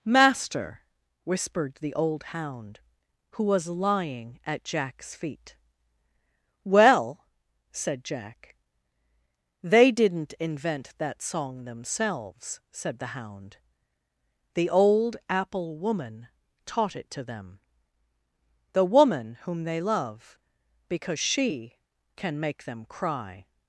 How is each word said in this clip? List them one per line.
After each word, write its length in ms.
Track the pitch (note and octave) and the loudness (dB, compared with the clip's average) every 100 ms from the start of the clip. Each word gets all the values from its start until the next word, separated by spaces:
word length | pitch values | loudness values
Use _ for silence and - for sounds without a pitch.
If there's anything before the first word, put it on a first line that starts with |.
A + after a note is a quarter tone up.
"Master," 760 | A3 C4 C4+ B3+ - C#3 E2 - _ _ _ _ | 4 6 6 4 -6 -6 -6 -12 _ _ _ _
whispered 540 | - F#3 - F#3 C#3+ - | -4 -4 -2 -4 -4 -4
the 120 | D3+ | -4
old 420 | - D#3+ D#3 - | 0 0 -2 -8
hound, 440 | E3 D3+ B2 G#2+ G#2 _ _ _ _ _ | -8 -8 -8 -14 -18 _ _ _ _ _
who 120 | - | -2
was 240 | G#3 G3 E3 | 2 2 0
lying 720 | F3 G3 G3+ E3 B2 A#2 B2 | -2 0 0 -2 -8 -12 -12
at 180 | - - | -8 -6
Jack's 500 | - D#3+ C3+ - - | -4 -4 -4 -10 -18
feet. 440 | - D#3+ A2+ - - _ _ _ _ _ _ _ _ _ _ | -8 -8 -8 -18 -20 _ _ _ _ _ _ _ _ _ _
"Well," 640 | G3 G3 A3+ A3 A#2 D3 _ _ _ _ _ | 4 8 8 8 0 -8 _ _ _ _ _
said 320 | - - C3+ | -8 -6 -6
Jack. 520 | - C#3 G#2+ - - _ _ _ _ _ _ _ _ _ _ _ | -6 -8 -8 -16 -20 _ _ _ _ _ _ _ _ _ _ _
"They 280 | E3+ A3 C4 | 4 8 8
didn't 440 | A#3 G#3+ E3+ D3+ - | 6 2 2 -6 -6
invent 540 | E3 D3 E3 D3 - - | -6 -4 -4 -4 -8 -6
that 240 | D3+ - | -6 -6
song 420 | - E3+ C#3 B2+ | -6 -4 -6 -8
themselves," 960 | B2 A#2 A#2+ - A3 D3+ G2+ - - - _ | -12 -12 -8 -4 -2 -4 -8 -14 -16 -16 _
said 280 | - E3+ A#2+ | -8 -8 -6
the 180 | B2+ C3 | -10 -10
hound; 400 | G#2+ G2+ G2 - _ _ _ _ _ _ _ _ _ | -12 -14 -18 -20 _ _ _ _ _ _ _ _ _
"the 160 | - E3+ | -2 2
old 480 | F3+ G3+ G#3+ A#3 A3+ - | 6 6 6 2 -4 -2
apple 480 | F#3+ F#3+ F#3+ E3 D#3 | -2 -2 -6 -6 -4
woman 500 | G3+ G#3 B2 A2 A#2+ _ _ _ - | -2 -2 -4 -12 -20 _ _ _ -6
taught 280 | - G#3 | -2 -2
it 140 | D#3 - | -4 -10
to 160 | - | -10
them, 340 | B2 A2+ F#2 G2 _ _ _ _ _ _ _ _ _ _ _ | -10 -10 -12 -18 _ _ _ _ _ _ _ _ _ _ _
the 120 | F#3+ | 0
woman 520 | F3+ B3 D4 D3 A2 A#2 - | 4 6 6 4 -6 -10 -8
whom 180 | E3+ | -6
they 160 | E3 E3 | -4 -4
love 580 | F#3 G#3+ B2 G#2+ - _ _ _ _ _ _ | -2 -2 -2 -10 -20 _ _ _ _ _ _
because 300 | E3+ - D3+ | -6 -4 -4
she 600 | - - C4 C#3 A2+ _ _ _ _ - | -2 0 0 -2 -10 _ _ _ _ -8
can 200 | F#3+ D3 | -6 -2
make 280 | D#3 - | -4 -4
them 200 | - A2+ | -10 -12
cry." 640 | A2+ - F3 C#3 G2+ F#2 _ _ | -14 -6 -4 -4 -8 -16 _ _